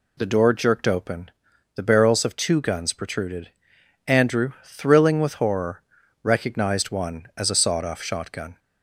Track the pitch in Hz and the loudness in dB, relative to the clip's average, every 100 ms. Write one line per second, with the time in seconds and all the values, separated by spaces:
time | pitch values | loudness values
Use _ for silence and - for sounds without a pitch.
0 | _ _ 104 110 117 117 120 110 117 92 | _ _ 0 4 4 4 0 0 0 -2
1 | - 87 90 _ _ _ _ - 98 110 | -4 -12 -14 _ _ _ _ -8 2 4
2 | 110 113 113 - - 160 139 87 85 - | 6 2 -2 -6 -2 0 0 -4 -6 -8
3 | 98 - 92 90 82 _ _ _ _ _ | -8 -6 -6 -8 -12 _ _ _ _ _
4 | - 131 123 120 127 - - - 135 151 | 0 2 2 0 -4 -6 -20 -8 4 6
5 | 156 156 151 - 110 98 87 85 _ _ | 6 2 -2 -2 -2 -2 -4 -8 _ _
6 | _ _ 107 113 123 113 101 98 - 98 | _ _ 0 0 0 -4 -2 -2 -2 -6
7 | 87 82 82 - 104 95 104 85 85 80 | -6 -8 -16 -8 -2 0 0 -2 -4 -10
8 | - 85 82 - 80 90 _ _ | -8 -8 -8 -12 -14 -16 _ _